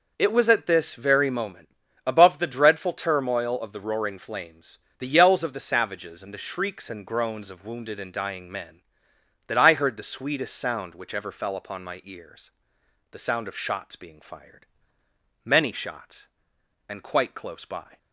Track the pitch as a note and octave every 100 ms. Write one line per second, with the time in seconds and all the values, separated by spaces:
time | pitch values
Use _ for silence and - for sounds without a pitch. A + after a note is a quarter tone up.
0 | _ - G3+ A3+ A3 A3+ - E3 D3+ -
1 | C3 C#3 C#3 B2 G#2+ F2+ E2+ _ _ _
2 | - C3+ F3 C#3+ D3+ B2 D3 E3 F#3 -
3 | E3+ D3+ B2+ B2 A#2+ B2 A2 G2+ G#2 A2
4 | G#2+ F#2+ - G#2+ E2+ E2 - - _ _
5 | C3 D3 F3+ F#3+ D#3 C3 - B2 A2 F#2
6 | E2+ E2+ G2 G2+ - - G2 - - G#2+
7 | F#2+ A2+ A#2 A2 G2 F#2 G2+ A#2+ A2 G2+
8 | F#2+ F#2+ G2 F#2 F2+ F#2+ E2+ - _ _
9 | _ _ _ _ _ A2+ D3 D#3 C#3 A2
10 | - - C3+ C#3+ A#2+ - B2+ A#2 F2+ E2+
11 | F#2 G#2 G2+ - G#2 F#2+ - F#2+ F2+ F2+
12 | F#2+ F2+ D#2+ - - _ _ _ _ _
13 | _ - - A#2 G2+ - - G2 - -
14 | F2 D2+ - D#2 D2 - _ _ _ _
15 | _ _ _ _ A2+ D3 C#3+ - - D2+
16 | - - - _ _ _ _ _ - G#2
17 | - D3 B2+ - G2 E2 - F2+ - _
18 | _